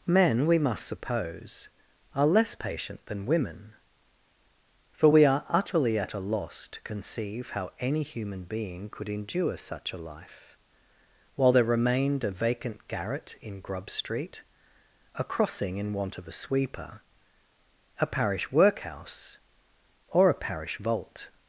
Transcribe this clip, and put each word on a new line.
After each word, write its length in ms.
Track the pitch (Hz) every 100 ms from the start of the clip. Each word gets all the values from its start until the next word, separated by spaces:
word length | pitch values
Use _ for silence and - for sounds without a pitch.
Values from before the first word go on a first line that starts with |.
Men, 420 | - 180 175 117 156
we 100 | 170
must 300 | 143 104 -
suppose, 800 | 110 - 120 82 85 107 - - _ _ _ _
are 100 | 139
less 300 | 147 196 220
patient 520 | - 104 82 - 98 -
than 200 | 101 101
women; 480 | 165 98 85 101 - _ _ _ _ _ _ _ _ _ _ _
for 160 | _ 156
we 180 | 151
are 220 | 143 135 -
utterly 500 | 170 - 170 127 110
at 140 | 98
a 60 | 104
loss 500 | 95 107 82 - -
to 120 | -
conceive 720 | - 104 - - 104 110 120
how 200 | 104 92 -
any 240 | 127 156
human 420 | 147 120 104 95
being 460 | 90 110 101 90 104
could 180 | - 101
endure 480 | 104 104 175 165 90
such 380 | - 82 -
a 40 | 90
life, 600 | 80 76 - - - _ _ _ _ _ _ _ _
while 160 | - 131
there 160 | 127
remained 600 | 117 117 120 131 139 139
a 60 | 110
vacant 580 | 92 117 123 120 107 -
garret 480 | 95 92 139 - -
in 200 | 113 98
Grub 280 | 92 95 98
Street, 540 | - - 117 170 - - _ _ _ _ _ _
a 80 | -
crossing 540 | - - 220 - 92 95
in 160 | 104
want 260 | 101 98 -
of 80 | 87
a 60 |
sweeper, 680 | - - 135 135 - 80 107 _ _ _ _ _ _ _ _ _ -
a 80 | -
parish 440 | 131 113 98 -
workhouse, 880 | 139 202 - 85 73 85 - - - _ _ _ _ _ _ _
or 200 | 170 185
a 60 |
parish 420 | - - 82 78 -
vault. 520 | 107 110 82 - - _